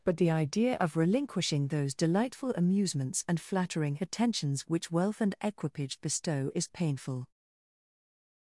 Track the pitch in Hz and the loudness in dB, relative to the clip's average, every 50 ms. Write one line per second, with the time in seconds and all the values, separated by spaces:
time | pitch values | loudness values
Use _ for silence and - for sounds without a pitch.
0 | _ 190 175 160 180 165 160 160 156 143 - 208 226 254 254 - 185 165 - 160 | _ 0 2 4 4 4 4 2 0 0 2 2 2 2 2 2 0 0 2 2
1 | 160 175 208 269 285 - - 185 165 - 160 143 143 139 156 151 143 139 139 - | 4 4 4 2 0 -2 -2 -2 0 0 0 0 0 0 0 0 0 -2 0 0
2 | 170 160 170 196 240 262 - - - 254 233 - 175 180 190 202 202 170 - 139 | 2 2 4 2 0 0 -4 -6 -4 -4 0 2 2 4 4 4 2 0 0 -2
3 | 131 127 - - - - 175 160 - - 196 190 180 170 - 165 151 147 143 147 | -2 -2 -4 -4 -2 -2 -2 -2 -2 -2 -2 -2 -2 0 -2 -2 0 0 0 -2
4 | 190 - - - 226 240 214 - - 143 139 135 - - 165 170 - - 165 170 | -4 -6 0 0 0 0 0 0 -2 -2 -2 -2 -2 -2 -2 -2 -2 -2 0 0
5 | 180 208 214 - 226 202 185 _ - 214 - - - 147 _ - 143 131 - _ | 0 0 0 0 0 0 0 _ -4 -6 -4 -4 -6 -6 _ -4 -6 -6 -6 _
6 | - 156 - - - 180 151 139 135 143 - 175 165 - - - 180 156 139 127 | -4 -4 -4 -2 -2 -2 0 0 -2 -2 -2 -2 -4 -4 -4 -2 0 0 0 -2
7 | - - 131 127 127 _ _ _ _ _ _ _ _ _ _ _ _ _ _ _ | -4 -6 -6 -6 -6 _ _ _ _ _ _ _ _ _ _ _ _ _ _ _
8 | _ _ _ _ _ _ _ _ _ _ _ | _ _ _ _ _ _ _ _ _ _ _